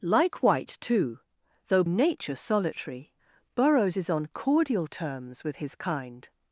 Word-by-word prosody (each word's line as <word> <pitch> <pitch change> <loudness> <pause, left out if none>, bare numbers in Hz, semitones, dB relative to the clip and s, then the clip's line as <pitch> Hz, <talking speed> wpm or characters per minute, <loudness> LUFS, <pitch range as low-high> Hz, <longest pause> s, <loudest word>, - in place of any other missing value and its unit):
Like 320 - +3
White, - - +2
too, 140 - 0 0.5
though 185 -1 +5
nature 180 - +1
solitary, 160 - -3 0.4
Burroughs 245 - +4
is 185 -2 -2
on 155 -2 -1
cordial 270 - +1
terms 130 -6 -7
with 150 -3 -5
his 145 -3 -7
kind. 130 -8 -6
170 Hz, 130 wpm, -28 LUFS, 140-235 Hz, 0.5 s, though